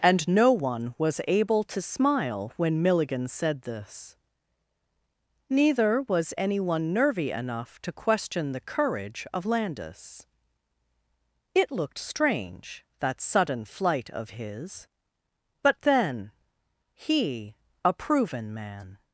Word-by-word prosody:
And 180 Hz, -1 st, +6 dB
no 220 Hz, +8 st, +7 dB
one 125 Hz, -, -2 dB
was 160 Hz, -2 st, 0 dB
able 215 Hz, +3 st, +3 dB
to 195 Hz, -, -5 dB
smile 175 Hz, -, 0 dB
when 160 Hz, -2 st, +1 dB
Milligan 155 Hz, -8 st, +2 dB
said 150 Hz, +1 st, -3 dB
this. 110 Hz, -4 st, -11 dB, 1.3 s
Neither 265 Hz, -4 st, +4 dB
was 180 Hz, -, -1 dB
anyone 180 Hz, -4 st, 0 dB
nervy 230 Hz, -, +2 dB
enough 120 Hz, 0 st, -7 dB
to 175 Hz, -, -6 dB
question 180 Hz, -10 st, -1 dB
the 130 Hz, -, -6 dB
courage 120 Hz, -, -3 dB
of 185 Hz, +1 st, -4 dB
Landis. 210 Hz, -, -4 dB, 1.3 s
It 380 Hz, +1 st, +4 dB
looked -, -, -5 dB
strange, 100 Hz, -, -2 dB
that 130 Hz, -1 st, -2 dB
sudden 140 Hz, -, +1 dB
flight 145 Hz, -, -1 dB
of 115 Hz, 0 st, -8 dB
his, 115 Hz, -, -11 dB, 0.7 s
but 280 Hz, -1 st, +4 dB
then, 155 Hz, -, +2 dB, 0.6 s
he 125 Hz, -, -1 dB, 0.3 s
a 180 Hz, -, +6 dB
proven 175 Hz, -, -1 dB
man. 100 Hz, -2 st, -12 dB
165 Hz, 115 wpm, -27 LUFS, -, 1.3 s, no